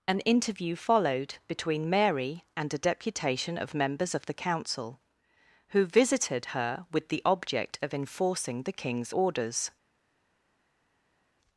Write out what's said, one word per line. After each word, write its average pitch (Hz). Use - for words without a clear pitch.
An 190
interview 208
followed 147
between 156
Mary 170
and 151
a -
deputation 170
of 120
members 143
of 147
the -
Council, 139
who 196
visited 214
her 127
with 156
the 156
object 175
of 147
enforcing 139
the 190
King's 120
orders. 139